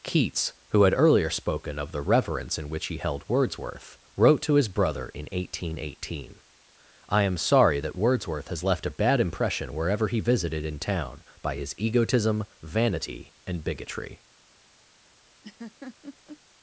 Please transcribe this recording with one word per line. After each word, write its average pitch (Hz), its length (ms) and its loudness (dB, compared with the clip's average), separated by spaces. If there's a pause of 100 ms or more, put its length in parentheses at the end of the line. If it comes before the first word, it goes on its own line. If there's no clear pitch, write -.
Keats, - 500 0 (160)
who 101 140 6
had 95 120 6
earlier 123 340 6
spoken 76 480 -4
of 76 140 -6
the 76 100 -4
reverence 78 560 0
in 73 120 -8
which 78 180 -6
he 82 100 -6
held 73 300 -4
Wordsworth, - 720 -4 (180)
wrote 127 280 6
to 147 120 2
his 139 120 4
brother 80 420 0
in 76 220 -10
eighteen 90 460 -4
eighteen: 71 640 -10 (680)
"I 104 140 2
am 95 160 0
sorry 95 440 4
that 73 140 -4
Wordsworth 90 520 -2
has 82 160 -6
left 92 240 0
a - 100 -6
bad 123 220 2
impression 90 560 -2
wherever 98 320 0
he 113 120 0
visited 82 460 0
in 76 140 -4
town 71 440 -4 (200)
by 71 100 -2
his 69 240 -8
egotism, 110 680 0 (180)
vanity, 78 680 -4 (120)
and 87 180 -4
bigotry." - 600 -8 (2500)